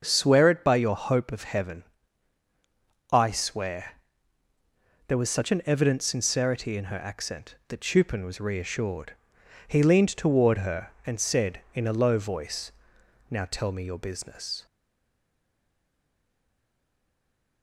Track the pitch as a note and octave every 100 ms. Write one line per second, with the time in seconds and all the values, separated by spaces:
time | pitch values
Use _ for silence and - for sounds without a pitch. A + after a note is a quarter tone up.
0 | - - C#3 C3+ E3 E3+ - B2 A2+ G2
1 | - B2+ - A#2 - G#2 F#2 E2+ - _
2 | _ _ _ _ _ _ _ _ _ _
3 | _ B2 - - - G#2+ F#2+ F2 - -
4 | _ _ _ _ _ _ _ _ _ _
5 | - B2+ B2 - - F3 D3+ C#3+ C#3+ C3
6 | - C#3 - C3+ B2+ B2 - G#2 F#2+ G2
7 | G2 - - F2+ - - _ A#2+ - F#3
8 | F3+ G#2+ F#2 F2+ G#2 F#2+ F2 - G#2+ E2+
9 | D#2 - _ _ _ - - D3 D3+ F#3
10 | G3 - E3 C3+ A#2+ G#2 F#2+ E2+ - -
11 | - A#2 - C#3 G2+ - - - A2+ A2
12 | B2 A2+ G#2 F2+ D2 - - _ _ _
13 | _ _ _ A2 F#2 - G#2 F#2+ F2+ F2
14 | G2 F2+ - - - - _ _ _ _
15 | _ _ _ _ _ _ _ _ _ _
16 | _ _ _ _ _ _ _ _ _ _
17 | _ _ _ _ _ _